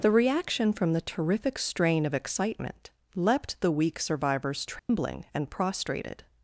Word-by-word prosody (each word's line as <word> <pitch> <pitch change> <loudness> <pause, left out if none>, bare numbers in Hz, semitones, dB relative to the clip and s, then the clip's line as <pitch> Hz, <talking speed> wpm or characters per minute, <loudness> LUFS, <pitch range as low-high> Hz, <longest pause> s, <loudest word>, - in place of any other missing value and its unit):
The 215 - +6
reaction 235 -1 +4
from 180 -6 +1
the 165 - +1
terrific 195 - -1
strain 165 -3 +2
of 145 - -2
excitement 190 +10 -3 0.3
leapt 220 +10 +1
the 185 - +4
weak 160 0 +1
survivors 140 -2 -1
trembling 235 -3 -3
and 145 -1 -3
prostrated. 190 0 -3
175 Hz, 140 wpm, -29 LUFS, 155-215 Hz, 0.3 s, The